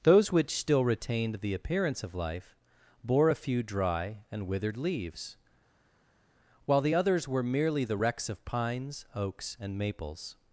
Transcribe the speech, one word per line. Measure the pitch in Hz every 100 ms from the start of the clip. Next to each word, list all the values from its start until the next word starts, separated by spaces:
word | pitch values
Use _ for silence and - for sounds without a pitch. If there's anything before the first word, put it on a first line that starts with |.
Those | - 196 208
which | 170 147
still | - - 143
retained | 123 110 - 117 113 107
the | 104
appearance | 95 - 185 180 131
of | 95
life | 90 82 87 - _ _ _ _ _
bore | 117 131 160
a | 147
few | - 123
dry | 110 101 92 85 92 110 -
and | 107 92
withered | 95 107 107
leaves, | 165 156 87 - - - _ _ _ _ _ _ _ _ _ _ _ _
while | - 139
the | 143
others | 160 190 180 139
were | 131
merely | 120 135 160 147
the | 113
wrecks | 101 113 - -
of | 101
pines, | - 120 117 123 135 139 -
oaks, | 117 98 - - -
and | 101 98
maples. | 104 - 76 78 - - _